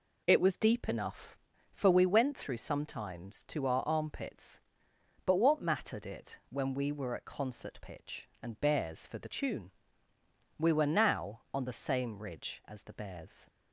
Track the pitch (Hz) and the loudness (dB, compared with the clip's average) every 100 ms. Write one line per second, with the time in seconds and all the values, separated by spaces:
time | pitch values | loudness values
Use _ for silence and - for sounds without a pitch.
0 | _ _ - 190 185 - 220 240 - 117 | _ _ 4 6 6 4 2 2 0 -2
1 | 104 - - - _ _ _ - 196 180 | -4 -8 -18 -20 _ _ _ 2 6 6
2 | 185 208 269 269 - 120 - 143 147 127 | 6 6 4 -2 -6 -4 -2 -2 -2 -4
3 | 101 87 92 - - 156 135 127 - 160 | -6 -6 -10 -12 -6 -2 0 0 2 0
4 | 151 - - - - - _ _ _ _ | 0 -6 -8 -8 -14 -14 _ _ _ _
5 | _ _ - 185 240 302 170 151 - 113 | _ _ 2 4 4 4 0 -2 -4 -8
6 | 98 92 - - _ 139 135 131 143 147 | -8 -10 -12 -16 _ -2 0 0 -2 -2
7 | 127 120 - - 135 - - - - - | -4 -4 -6 -4 -4 -2 -8 -10 -12 -12
8 | - - - _ 120 110 147 147 82 80 | -12 -12 -14 _ -10 -2 2 2 0 -6
9 | - 107 - - 277 147 90 _ _ _ | -6 -8 -8 -4 -2 -2 -6 _ _ _
10 | _ _ _ _ _ - 165 151 147 175 | _ _ _ _ _ 0 4 4 4 4
11 | 214 98 87 110 _ 139 127 - - 131 | 4 2 -4 -10 _ -4 -2 -4 0 0
12 | 120 101 104 80 - - - 107 - - | 0 -4 -8 -8 -10 -10 -12 -12 -12 -10
13 | 101 90 87 - - _ _ | -8 -8 -10 -12 -16 _ _